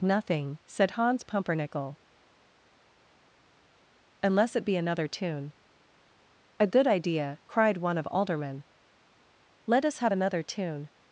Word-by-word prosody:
"Nothing," 175 Hz, -7 st, 0 dB
said 195 Hz, -2 st, +1 dB
Hans 240 Hz, +2 st, +1 dB
Pumpernickel, 155 Hz, -7 st, -3 dB, 2.2 s
"unless 205 Hz, +4 st, +3 dB
it 240 Hz, -, 0 dB
be 200 Hz, -, +1 dB
another 170 Hz, -2 st, -1 dB
tune." 150 Hz, -4 st, -6 dB, 1.1 s
"A 210 Hz, -, +6 dB
good 260 Hz, +8 st, +5 dB
idea," 160 Hz, -, 0 dB
cried 220 Hz, -3 st, +3 dB
one 175 Hz, -1 st, -1 dB
of 160 Hz, -, -3 dB
aldermen. 150 Hz, -8 st, -2 dB, 1.0 s
"Let 250 Hz, +6 st, +4 dB
us 300 Hz, -, 0 dB
have 230 Hz, -4 st, +2 dB
another 190 Hz, -3 st, +1 dB
tune." 155 Hz, -5 st, -6 dB
180 Hz, 115 wpm, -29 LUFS, 155-210 Hz, 2.2 s, A